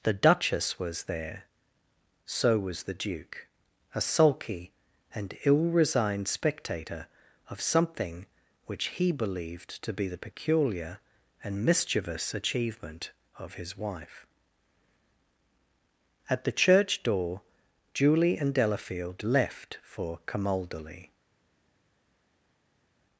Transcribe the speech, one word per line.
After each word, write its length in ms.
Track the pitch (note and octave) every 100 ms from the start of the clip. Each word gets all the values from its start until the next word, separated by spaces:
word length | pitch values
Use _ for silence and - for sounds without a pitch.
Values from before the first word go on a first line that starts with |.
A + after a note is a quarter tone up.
The 100 | -
Duchess 640 | G2+ D#3 - - F2 - -
was 240 | F2+ E2+
there. 400 | - E2 D#2+ F#2 - _ _ _ _ _ _ _
So 320 | - - B2 A2
was 260 | F#2+ E2+
the 100 | -
Duke 520 | F#2 G#2 E2 - - - _ _ _ _
a 80 | A2+
sulky 720 | - - D#3 C3+ - F2+ F2 _ _ _ _
and 240 | A2+ G2 -
ill 260 | C#3+ D3 E3+
resigned 580 | E3+ D3+ B2+ G#2+ G2+ G2
spectator 800 | - D#3 - - F2 - D#2+ - _ _ _ -
of 120 | -
something 640 | - E3 E3+ - F2+ E2 G2 _ _ _
which 200 | - G2+
he 260 | - - F3+
believed 720 | C#3+ G#2+ F#2 E2 F2 - -
to 80 | -
be 160 | G2+ F#2+
the 100 | F2+
peculiar 840 | - - - D#3+ C#3 F2+ E2 - _ _ _ _
and 220 | G#2+ G2
mischievous 680 | A#2+ E3+ - A2 F2+ E2 -
achievement 760 | G#2 - B2 A#2 G#2+ D#2+ D#2 - _ _ -
of 180 | F2+
his 220 | - F2 G2
wife. 480 | G#2 F2 D2 - _ _ _ _ _ _ _ _ _ _ _ _ _ _ _ _ _ _ _ _ -
At 160 | B2+
the 60 | -
church 520 | - - F#3 G3+ -
door 380 | - G2 F2 F#2 _ _ _ _ _
Julie 460 | - C#3+ D#3 E3+ F#3
and 160 | C#3+
Delafield 720 | C3+ G#2+ G#2 - F2+ F2 F#2
left 560 | G#2+ C3+ A2 - - -
for 360 | - - E2+ E2 -
Camaldoli. 840 | G#2+ G2 F#2+ F2 E2 D#2 E2+ F2 _ _ _ _ _ _ _ _ _ _ _ _ _ _ _ _ _ _ _ _